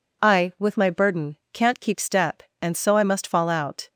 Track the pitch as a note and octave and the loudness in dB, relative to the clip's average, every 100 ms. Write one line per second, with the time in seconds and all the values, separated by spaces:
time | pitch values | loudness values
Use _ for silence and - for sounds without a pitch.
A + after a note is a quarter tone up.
0 | _ _ G#3+ F#3+ F3+ _ G#3 G#3+ F#3+ E3+ | _ _ 2 4 0 _ -4 0 0 2
1 | G3+ E3+ D3 D3 _ - A#3 B3+ - G3 | 0 0 -6 -10 _ 0 0 0 -4 -4
2 | - G3 D#3+ - _ _ E3+ E3+ - G#3 | -2 0 0 -6 _ _ -6 -2 2 2
3 | G3+ F#3+ - F3 E3+ E3 C#3+ - - | 2 -2 -2 -2 0 -2 -4 -10 -16